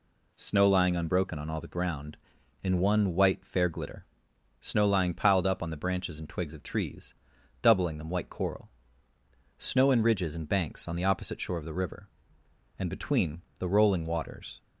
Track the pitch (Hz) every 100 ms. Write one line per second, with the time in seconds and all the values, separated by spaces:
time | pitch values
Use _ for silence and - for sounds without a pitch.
0 | _ _ _ - - 101 101 95 90 87
1 | 82 90 92 76 78 80 80 87 90 73
2 | 76 - _ _ _ _ 95 90 95 107
3 | 101 85 98 - - 92 90 82 78 -
4 | - _ _ _ _ _ - 110 104 98
5 | 90 85 104 95 92 92 85 78 90 90
6 | - 76 80 - 80 76 - 110 80 -
7 | - _ _ _ _ _ 120 95 87 78
8 | 80 90 76 - 92 - - _ _ _
9 | _ _ _ _ _ _ - 127 139 123
10 | 110 104 85 80 76 98 82 - - 85
11 | 95 98 - 82 - 87 78 78 90 -
12 | - _ _ _ _ _ _ - 90 82
13 | - 139 82 80 _ _ 90 101 107 92
14 | 82 82 - 80 - - _ _